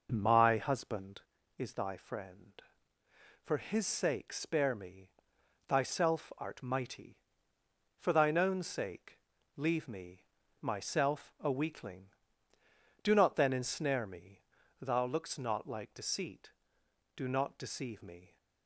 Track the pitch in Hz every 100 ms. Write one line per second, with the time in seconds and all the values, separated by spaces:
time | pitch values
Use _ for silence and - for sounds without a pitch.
0 | - 110 104 113 113 113 - 135 - 104
1 | 98 98 _ _ _ - 117 - 98 92
2 | - 113 95 87 90 - - _ _ _
3 | _ _ - - - 147 - 220 - -
4 | 170 117 - - - 156 139 113 92 92
5 | 95 _ _ _ _ _ - 135 131 -
6 | 170 160 - - 101 - 123 131 120 -
7 | - - _ _ _ _ _ _ _ _
8 | - 156 151 160 190 190 170 - 101 85
9 | - - _ _ _ - 151 165 131 101
10 | 90 92 _ _ _ _ 139 101 - 165
11 | 139 147 - _ 156 131 160 156 107 92
12 | 95 _ _ _ _ _ _ _ _ _
13 | - 214 175 - 135 127 120 - 151 131
14 | 101 90 92 98 _ _ _ _ 135 123
15 | 127 156 - - 123 107 - 113 104 -
16 | - - 165 - - _ _ _ _ _
17 | _ - 131 131 143 - 127 - 127 107
18 | 95 87 90 _ _ _